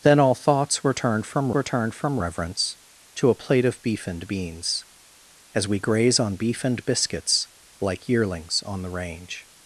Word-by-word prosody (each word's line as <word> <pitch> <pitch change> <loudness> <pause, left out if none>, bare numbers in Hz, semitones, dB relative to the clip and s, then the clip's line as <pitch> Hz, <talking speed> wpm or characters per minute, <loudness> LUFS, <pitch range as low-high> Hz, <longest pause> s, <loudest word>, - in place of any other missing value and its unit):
Then 145 -1 +8
all 130 -3 +6
thoughts 145 -1 +2
were 135 -3 +2
turned 110 -4 0
from 135 -3 -1
were 140 -2 +1
turned 115 -4 -1
from 140 0 -2
reverence 85 -2 -2 0.4
To - - +4
a - - +4
plate 130 -2 +2
of 125 - -1
beef 110 -5 -3
and 90 -1 -7
beans, 85 -4 -3 0.7
As 100 - 0
we 100 -1 -1
graze 115 +4 +4
on 105 -6 -1
beef 115 +8 -3
and 125 -4 -1
biscuits - - +2 0.3
Like 95 +2 -4
yearlings 95 -9 0
on 100 -2 -8
the 90 - -8
range. 90 0 -9
110 Hz, 180 wpm, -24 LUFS, 90-125 Hz, 0.7 s, Then